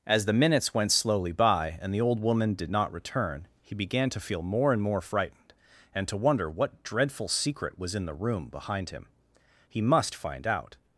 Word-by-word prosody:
As 110 -1 +4
the 105 - +2
minutes 145 +5 +5
went 105 -2 +2
slowly 100 -6 +4
by 80 -1 +3
and 95 0 -5
the 105 - 0
old 120 -1 +2
woman 110 -1 +2
did 90 -2 -7
not 105 0 +1
return, 85 -1 -4 0.2
he - - -12
began 125 +7 0
to 110 - -6
feel 85 -2 -5
more 120 +10 +2
and 105 -4 0
more 105 -2 0
frightened, - - -4 0.4
and 95 0 -2
to 100 - -4
wonder 125 - +2
what 80 - -3
dreadful 135 +6 -1
secret 145 -9 -1
was 90 +2 -5
in 100 -3 -3
the 80 -3 -8
room 105 -1 -3
behind 95 -5 -6
him. - - -13 0.6
He - - -4
must - - +4
find - - -7
out. - - -2
105 Hz, 200 wpm, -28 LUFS, 90-115 Hz, 0.6 s, minutes